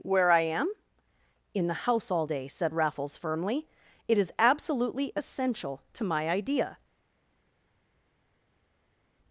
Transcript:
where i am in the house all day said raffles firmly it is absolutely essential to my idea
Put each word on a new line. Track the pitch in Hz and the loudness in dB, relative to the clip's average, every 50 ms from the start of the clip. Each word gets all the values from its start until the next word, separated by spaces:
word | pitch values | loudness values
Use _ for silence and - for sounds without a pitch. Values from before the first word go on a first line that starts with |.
| - | 0
where | 190 190 190 180 175 | 2 2 4 6 6
i | 170 165 | 6 6
am | 165 160 160 175 269 381 427 _ _ _ _ _ _ _ _ _ _ _ _ _ _ _ _ | 4 2 0 0 -2 -2 -4 _ _ _ _ _ _ _ _ _ _ _ _ _ _ _ _
in | 202 175 | -2 0
the | 170 165 - - | 0 -2 -2 0
house | 247 240 226 - - | 0 0 0 0 0
all | 190 165 | 0 0
day | 156 147 151 135 131 | 0 0 -2 -4 -4
said | 139 - - 175 156 | -8 -4 -2 -2 -2
raffles | 165 165 156 151 - - 139 143 - | 0 2 0 0 0 -4 -6 -6 -6
firmly | - - 156 156 160 175 196 240 302 311 _ _ _ _ - - _ _ | -6 -4 -4 -2 -2 -2 -2 -2 -4 -6 _ _ _ _ -20 -20 _ _
it | - 226 | 2 2
is | 208 196 - - - | 2 2 0 0 2
absolutely | 220 240 285 302 - - 294 240 240 240 - 254 285 - - | 4 4 4 2 0 -2 0 0 0 0 0 -2 -4 -2 -4
essential | 202 190 - - - 254 262 226 - - 139 139 - _ _ _ | -6 -6 -4 -4 -2 -2 -2 -2 -2 -6 -8 -8 -8 _ _ _
to | - 208 | -6 -2
my | 185 165 151 156 160 | -2 0 0 0 0
idea | 175 196 196 226 285 277 156 113 - _ _ _ _ _ _ _ _ _ _ _ _ _ _ _ _ _ _ _ _ _ _ _ _ _ _ _ _ _ _ _ _ _ _ _ _ _ _ _ _ _ _ _ _ _ _ _ _ _ _ _ | 0 -2 0 0 0 0 0 -2 -4 _ _ _ _ _ _ _ _ _ _ _ _ _ _ _ _ _ _ _ _ _ _ _ _ _ _ _ _ _ _ _ _ _ _ _ _ _ _ _ _ _ _ _ _ _ _ _ _ _ _ _